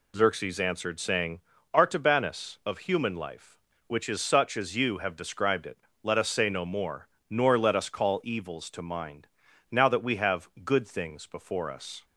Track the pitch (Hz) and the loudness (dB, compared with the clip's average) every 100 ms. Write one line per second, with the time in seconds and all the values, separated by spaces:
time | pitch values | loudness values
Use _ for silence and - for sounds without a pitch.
0 | _ 101 110 - 98 90 92 87 90 82 | _ 4 4 4 -4 0 -2 0 -6 -6
1 | - 92 85 85 _ _ _ 147 175 175 | -2 0 0 -6 _ _ _ 4 4 4
2 | 147 143 92 - - - - 95 - 175 | 4 4 0 -6 -14 -8 -6 -6 -2 0
3 | 117 87 73 60 - _ _ _ _ 117 | 0 -4 -10 -12 -20 _ _ _ _ -4
4 | - 101 - 143 131 113 92 101 131 95 | -2 -4 2 2 2 -4 -6 -2 -2 -2
5 | 95 82 87 - 98 95 76 - _ _ | -6 -8 -12 -2 0 0 -4 -16 _ _
6 | 107 110 107 - 107 95 87 101 90 67 | 0 0 2 0 0 0 -4 -4 -4 -8
7 | - _ _ 110 131 123 110 98 - - | -14 _ _ 2 4 6 4 2 -2 0
8 | 101 98 117 113 90 82 - - 85 85 | 0 0 -2 -6 -6 -12 -10 -10 -8 -6
9 | 78 73 _ _ _ _ _ 120 135 120 | -8 -14 _ _ _ _ _ 4 4 4
10 | 120 104 104 90 - - 92 135 101 - | 0 0 2 0 -4 -16 0 0 0 -6
11 | 82 76 - - - 95 80 67 - - | -6 -10 -14 -16 -6 -4 -4 -8 -14 -16
12 | _ | _